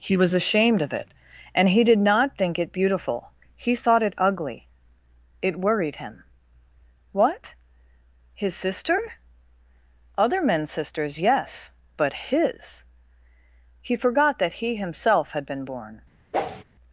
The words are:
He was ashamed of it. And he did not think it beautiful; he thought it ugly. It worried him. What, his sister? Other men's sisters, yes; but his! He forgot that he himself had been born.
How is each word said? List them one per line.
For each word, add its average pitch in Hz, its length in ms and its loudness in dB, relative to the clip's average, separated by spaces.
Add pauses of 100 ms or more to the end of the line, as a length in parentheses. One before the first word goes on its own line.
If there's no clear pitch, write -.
He 196 140 2
was 180 160 4
ashamed 214 480 2
of 143 120 -4
it. - 200 -8 (400)
And 190 160 4
he 208 140 4
did 226 160 6
not 208 360 2
think 175 240 -2
it 170 140 -2
beautiful; 185 600 -2 (220)
he 240 220 -2
thought 233 260 2
it 208 140 0
ugly. 180 500 -2 (760)
It 185 180 -2
worried 190 360 0
him. 117 280 -14 (880)
What, 247 420 0 (800)
his 196 220 -2
sister? 349 560 0 (1040)
Other 247 240 2
men's 170 320 0
sisters, 151 480 -4
yes; - 540 0 (240)
but 143 160 0
his! - 720 -2 (960)
He - 120 -4
forgot 262 440 2
that 170 160 -2
he 233 220 -6
himself 190 560 0
had 147 120 -4
been 139 220 -8
born. 117 340 -12 (920)